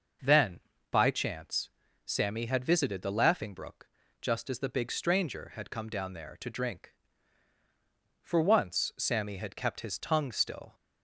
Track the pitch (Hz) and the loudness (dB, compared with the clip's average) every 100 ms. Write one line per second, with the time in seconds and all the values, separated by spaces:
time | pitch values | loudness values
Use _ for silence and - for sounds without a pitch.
0 | _ _ 131 151 107 85 _ _ _ 113 | _ _ 6 6 6 -4 _ _ _ 4
1 | 120 - 113 82 80 - - _ _ _ | 6 4 -4 -4 -6 -8 -8 _ _ _
2 | - - 104 110 117 127 127 175 127 95 | -8 0 0 0 0 0 2 2 2 0
3 | 98 104 135 180 107 92 76 - - _ | -2 4 4 2 -6 -8 -12 -14 -20 _
4 | _ _ - 117 - 127 131 131 120 - | _ _ -2 -2 -2 -4 -2 -2 -2 -2
5 | - 190 170 78 - - 104 117 110 101 | 0 2 0 -6 -10 -10 -6 -6 -4 -4
6 | 95 87 78 - 123 113 123 92 - _ | -4 -6 -10 -8 -8 -4 -4 -4 -16 _
7 | _ _ _ _ _ _ _ _ _ _ | _ _ _ _ _ _ _ _ _ _
8 | _ _ - 170 165 220 92 - - - | _ _ 0 2 6 4 2 -4 -4 -4
9 | - 113 104 95 101 - 123 - 107 - | -2 0 -2 -4 -6 -2 -4 -4 -8 -8
10 | - 156 139 - - 85 - _ _ _ | 0 0 0 -2 -4 -4 -12 _ _ _